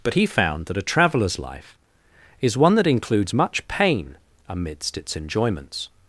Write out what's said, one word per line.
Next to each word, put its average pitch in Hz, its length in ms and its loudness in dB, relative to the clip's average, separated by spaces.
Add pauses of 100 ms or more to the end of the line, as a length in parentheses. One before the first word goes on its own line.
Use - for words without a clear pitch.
But 117 120 -2
he 208 100 6
found 82 400 0
that - 120 -6
a 101 40 -2
traveller's 147 560 2
life 67 400 -12 (640)
is 120 160 0
one 165 180 6
that 208 120 2
includes 113 480 0
much - 340 -2
pain 104 480 0 (320)
amidst 87 500 -6
its - 180 -10
enjoyments. 80 760 -4 (180)